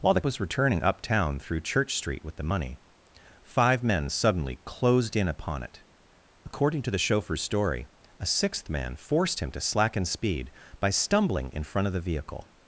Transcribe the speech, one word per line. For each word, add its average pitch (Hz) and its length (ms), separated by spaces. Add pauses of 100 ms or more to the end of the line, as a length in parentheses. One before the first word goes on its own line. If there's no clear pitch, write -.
While 190 140
the 185 80
was 139 160
returning 107 420
uptown 90 560
through 80 220
Church - 340
street - 300
with 80 120
the - 60
money, 76 360 (640)
five 123 420
men 85 240
suddenly 78 560
closed 123 500
in 101 140
upon 73 340
it. - 200 (640)
According 151 360
to 117 80
the 98 80
chauffeur's 101 440
story, 85 440 (320)
a 98 60
sixth - 460
man 67 260
forced 170 440
him 69 100
to - 100
slacken 104 460
speed 78 440 (300)
by 98 80
stumbling 98 640
in 76 120
front 98 220
of 95 60
the 90 80
vehicle. 80 480 (180)